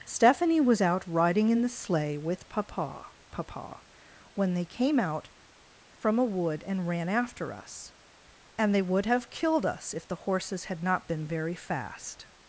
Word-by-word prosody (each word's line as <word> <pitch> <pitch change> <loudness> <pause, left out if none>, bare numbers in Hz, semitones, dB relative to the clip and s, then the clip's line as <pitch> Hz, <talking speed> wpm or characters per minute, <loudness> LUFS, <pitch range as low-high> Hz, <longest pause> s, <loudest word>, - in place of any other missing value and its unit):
Stephanie 315 +7 +5
was 240 -6 +5
out 185 0 +3
riding 175 +6 +4
in 230 0 +4
the 245 - +2
sleigh 155 -11 -2
with 165 +5 -5
papa, 210 -1 -5 0.2
papa - - -10 0.5
when 195 -2 +1
they 175 0 -1
came 260 - +2
out 155 -8 -2 0.6
from 220 -1 0
a 255 - +4
wood 175 -8 -2
and 190 -3 -2
ran 170 0 -2
after 240 +4 -1
us, - - -12 0.7
and 215 -2 +3
they 200 - +4
would 190 +2 +1
have 245 +1 +1
killed 320 -1 +1
us - - -3
if 160 - -8
the 180 - -4
horses 190 +1 -3
had 180 -3 -7
not 185 0 0
been 155 -2 -3
very 165 +1 -3
fast. 180 - -7
190 Hz, 170 wpm, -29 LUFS, 170-235 Hz, 0.7 s, Stephanie